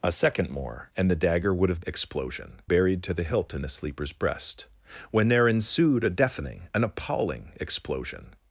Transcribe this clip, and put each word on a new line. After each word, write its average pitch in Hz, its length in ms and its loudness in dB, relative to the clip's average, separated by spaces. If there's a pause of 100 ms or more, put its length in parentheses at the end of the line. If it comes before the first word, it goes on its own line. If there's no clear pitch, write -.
A 90 80 2
second 104 380 2
more, 64 480 -8
and 92 140 4
the 87 40 4
dagger 87 380 2
would 92 160 4
have 85 140 -2
explosion - 800 -6
buried 92 380 4
to 92 120 -4
the 85 80 -2
hilt 85 320 -2
in 71 80 -4
the 67 80 -6
sleeper's 73 440 -6
breast - 540 -4 (440)
when 110 160 4
there 120 220 6
ensued 113 560 4
a 107 40 2
deafening, 90 640 -2
an 107 100 2
appalling 98 720 -4
explosion. - 800 -6 (160)